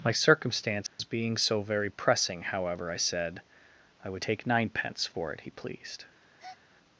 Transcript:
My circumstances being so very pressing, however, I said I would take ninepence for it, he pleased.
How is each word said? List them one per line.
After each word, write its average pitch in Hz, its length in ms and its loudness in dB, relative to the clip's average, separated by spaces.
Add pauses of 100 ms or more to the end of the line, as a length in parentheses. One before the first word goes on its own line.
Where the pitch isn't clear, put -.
My 117 80 4
circumstances - 920 2
being 113 340 -2
so 107 240 2
very 104 300 0
pressing, 104 500 2 (100)
however, 87 400 -2
I 85 60 -4
said 85 440 -2 (640)
I 98 60 -6
would 95 140 -4
take - 260 -2
ninepence 117 680 0
for 82 200 -4
it, - 100 -10
he - 80 -10
pleased. - 540 -12 (960)